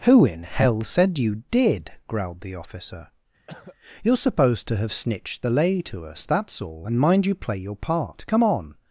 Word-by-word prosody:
"Who 250 0 +9
in 80 -1 -4
hell 110 +6 +1
said 180 +7 +2
you 110 -2 -2
did!" 240 -1 +2 0.2
growled 90 -5 -6
the 95 -2 -10
officer. 85 - -12 0.9
"You're 250 +4 +3
supposed 130 - +2
to 115 - -1
have 110 +1 -3
snitched 115 -1 -1
the 125 - -1
lay 175 +8 +2
to 95 - -8
us, 80 -1 -7
that's - - -1
all 80 +4 -11
and 115 +2 -1
mind 180 +8 +4
you 200 - +1
play 105 - -6
your 100 +2 -9
part! 165 +8 -4
Come 220 +2 +3
on!" 95 - 0
120 Hz, 190 wpm, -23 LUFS, -, 0.9 s, Who